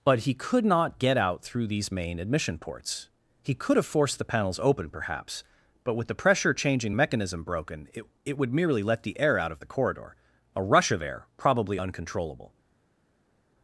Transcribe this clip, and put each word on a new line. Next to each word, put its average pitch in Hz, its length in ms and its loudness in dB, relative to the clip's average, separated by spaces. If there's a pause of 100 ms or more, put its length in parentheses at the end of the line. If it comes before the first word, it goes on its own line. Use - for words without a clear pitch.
But 131 160 4
he 131 140 0
could 233 320 0
not 170 340 2
get 131 180 4
out 92 260 2
through 120 240 -2
these 104 240 -2
main 87 280 -4
admission 101 380 0
ports. - 520 -10 (340)
He 139 100 -2
could 277 240 2
have 196 80 2
forced 143 320 0
the - 80 -4
panels 98 340 0
open 113 300 2
perhaps; - 540 -8 (400)
but 120 100 0
with 117 140 -2
the 110 80 -4
pressure 180 400 4
changing 120 420 0
mechanism 101 480 0
broken, 80 500 -6
it 110 120 -12 (200)
it 139 140 -6
would 127 160 0
merely 147 300 2
let 113 180 0
the 101 160 -6
air 139 220 2
out 82 100 -2
of 78 80 -10
the - 80 -18
corridor. - 480 -4 (400)
A 98 80 0
rush 131 300 4
of 85 100 0
air, 67 240 -8 (100)
probably 104 440 0
uncontrollable. 82 760 -6 (1120)